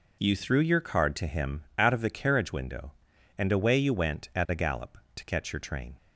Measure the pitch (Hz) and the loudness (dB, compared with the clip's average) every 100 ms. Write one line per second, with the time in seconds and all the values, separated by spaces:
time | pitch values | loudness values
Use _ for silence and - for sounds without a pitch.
0 | _ _ 101 98 - 131 160 170 - 92 | _ _ 0 0 2 2 4 2 2 2
1 | 73 71 82 78 69 73 - - 113 120 | 2 0 -4 -2 -2 -4 -6 2 4 4
2 | 110 - 139 139 104 71 65 62 76 - | -2 -2 0 0 0 -6 -6 -8 -12 -18
3 | _ _ _ - 95 98 110 131 139 104 | _ _ _ -4 2 4 4 4 2 2
4 | 80 73 - - 87 85 80 62 60 - | 0 -2 -6 -4 -2 0 -2 -2 -8 -16
5 | _ - - 82 - 76 - 71 60 65 | _ -18 -4 -4 -2 -8 -6 -8 -8 -16
6 | _ | _